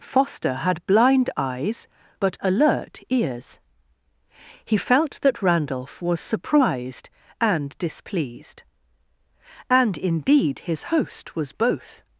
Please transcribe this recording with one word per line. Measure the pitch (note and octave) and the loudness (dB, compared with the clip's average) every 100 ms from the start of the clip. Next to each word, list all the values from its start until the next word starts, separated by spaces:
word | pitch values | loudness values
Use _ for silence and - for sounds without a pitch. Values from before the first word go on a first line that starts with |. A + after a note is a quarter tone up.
Foster | - B3+ C4+ - C#3+ | 2 0 2 -2 -4
had | B2+ E3 F3 | 0 0 -2
blind | - G#3 B3+ C4+ B3 - | 2 4 6 4 2 -2
eyes, | C3+ B2+ E3 A#3 - _ _ _ | -2 -2 -4 -6 -12 _ _ _
but | F#3+ - | -2 0
alert | G3 F#3+ C#4+ C3+ - - - | 0 2 2 2 -4 -16 -4
ears. | B3+ D#3 A#2+ - - _ _ _ _ _ _ _ _ - - | -2 -2 -4 -12 -16 _ _ _ _ _ _ _ _ -20 -20
He | - G#3+ | -2 -2
felt | - B3+ D#4+ - | 2 2 2 0
that | C#4 - | 0 2
Randolph | F#3 E3+ D3 C3 B2+ - | 2 2 0 -4 -8 -6
was | F3 E3 | -2 -2
surprised | - F3+ - D4+ A3+ C3 B2+ - - _ _ _ | -2 -4 0 2 2 0 -6 -10 -14 _ _ _
and | A3 E3+ C#3+ - | 0 0 -2 -4
displeased. | E3 - - F3+ C3+ A#2+ - - _ _ _ _ _ _ _ _ - - - | -6 -6 -6 -4 -4 -8 -16 -18 _ _ _ _ _ _ _ _ -20 -20 0
And | B3+ A#3+ D#3+ | 2 2 -2
indeed | E3+ E3 C#3+ D4 E3 C3 | -2 0 4 4 4 -2
his | - D#3+ | -6 -6
host | - - F#3+ - - - | -2 -2 -2 -6 -8 -6
was | C#3+ | -6
both. | - A#3+ D3+ - - _ | -2 -2 -2 -8 -20 _